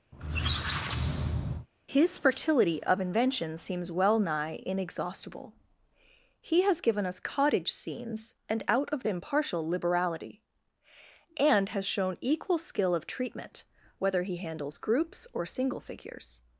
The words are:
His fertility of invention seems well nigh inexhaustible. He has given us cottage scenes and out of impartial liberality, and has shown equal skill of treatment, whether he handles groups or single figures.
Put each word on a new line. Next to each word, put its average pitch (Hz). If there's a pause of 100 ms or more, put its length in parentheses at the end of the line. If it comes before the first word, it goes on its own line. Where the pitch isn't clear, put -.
(1900)
His 311
fertility 196
of -
invention 180
seems 180
well 196
nigh 156
inexhaustible. 185 (840)
He 339
has 381
given 208
us 180
cottage 277
scenes 220 (120)
and 226
out 254
of 254
impartial 180
liberality, 175 (960)
and 220
has 196
shown 185
equal 320
skill -
of 165
treatment, - (320)
whether 190
he 180
handles 160
groups 294
or 170
single -
figures. - (160)